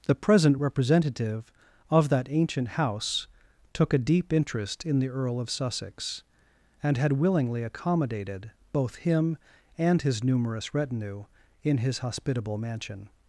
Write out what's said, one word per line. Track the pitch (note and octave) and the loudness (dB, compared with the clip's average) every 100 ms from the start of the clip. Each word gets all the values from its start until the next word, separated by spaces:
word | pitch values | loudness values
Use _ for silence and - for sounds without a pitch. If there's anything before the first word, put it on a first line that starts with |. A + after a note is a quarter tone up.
| - | 0
The | |
present | C#3+ - G#3 D#3 C#3 | 0 6 6 6 4
representative | C#3+ C#3 B2+ E3 D#3 A#2 A2 A2 - _ _ _ _ | 0 0 4 4 4 -2 -4 -4 -10 _ _ _ _
of | D#3+ D3 | 2 4
that | C3+ B2+ | 0 2
ancient | D3+ E3 - B2 | 2 2 0 -4
house | - C#3 G#2+ - - - - _ _ _ | 0 -2 -2 -6 -6 -8 -20 _ _ _
took | - D#3+ | -2 2
a | C#3+ | 2
deep | A#2 F3 - | 2 2 2
interest | D#3+ D3 A#2 G2+ - E3 | 0 0 -4 -6 -8 0
in | C#3 | 0
the | C3 | 0
Earl | C3 B2+ B2 | -2 -4 -4
of | A#2 | -6
Sussex, | - B2+ - F#2+ - - - _ _ _ _ _ _ | -4 -6 -6 -10 -10 -10 -10 _ _ _ _ _ _
and | D3 B2+ | -2 0
had | D3 | 0
willingly | C#3 F3 F3+ B2 A#2 | 2 2 2 0 -2
accommodated | A#2 - F3 E3+ C3+ A2 G2 G2 A2 _ _ | -6 -6 0 0 0 -4 -8 -10 -12 _ _
both | D3 B2+ - | -2 -2 -4
him | E3+ D#3+ E3 D#3+ _ _ _ - | 0 2 0 -4 _ _ _ -2
and | E3 F3 | 2 2
his | C#3 A#2 | 2 0
numerous | B2 B2+ A#2 A2+ - | 2 2 0 -4 -4
retinue | C#3+ C#3+ A#2+ G#2 G2+ G2+ _ _ _ | -4 -4 -6 -6 -10 -14 _ _ _
in | D3 C#3 | 0 0
his | B2+ B2 | 0 -2
hospitable | B2 - - A#2+ G#2+ G#2 | -6 -6 -4 -4 -4 -6
mansion. | A#2 A2+ - G2+ G2 _ | -6 -8 -10 -12 -16 _